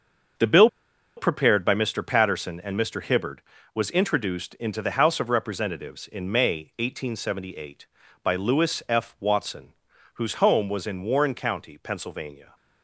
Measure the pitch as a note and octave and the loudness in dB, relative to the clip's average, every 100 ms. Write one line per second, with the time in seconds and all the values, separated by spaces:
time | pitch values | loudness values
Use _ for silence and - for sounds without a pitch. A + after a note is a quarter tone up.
0 | _ _ _ _ A2 E3 A#3 _ _ _ | _ _ _ _ 6 8 8 _ _ _
1 | _ - - D3 C3 G#2 F2+ G#2 G#2+ - | _ -4 -2 2 4 4 4 2 0 -2
2 | - A#2+ G#2+ F#2 - E2+ G2+ G2 A2 G2 | 0 2 4 0 -6 -10 -6 -4 -4 -6
3 | - B2 E2 C#2+ _ - _ A2 G2+ F3+ | -2 -2 -2 -12 _ -20 _ -4 0 0
4 | G3 C#3 G#2 F2+ - - A#2 G#2+ G2 G2+ | 0 0 -2 -6 -8 -8 -6 -4 -4 2
5 | D#3 - A#2+ A#2+ A2+ F#2+ G#2 D#2+ D2 C#2+ | 2 2 0 0 -2 -4 -4 -6 -10 -14
6 | - G2 F#2 A2+ A#2+ E2 D#2 - B2 C3+ | -14 -8 -2 0 0 -2 -8 -8 -8 -6
7 | B2+ A2 A2+ F#2+ F#2 D#2 D2 C#2+ - _ | -8 -6 -6 -6 -8 -12 -14 -16 -20 _
8 | - _ F#2 F#2 G#2 C#3 E3 - - A#2 | -20 _ -2 0 2 2 0 -2 0 -2
9 | - _ G2+ G#2 - D#2 C2 _ _ _ | -2 _ 0 2 0 -12 -16 _ _ _
10 | _ - A2+ - G#3 C3 G2+ G2+ G#2 F#2 | _ -6 -6 2 4 4 0 -4 -4 -6
11 | F#2+ C3+ D3 A#2+ B2 - - D2 - G2 | -2 0 0 0 -4 -4 -8 -16 -8 -8
12 | - E2 D2+ C#2+ C#2 _ _ _ | -6 -10 -10 -12 -20 _ _ _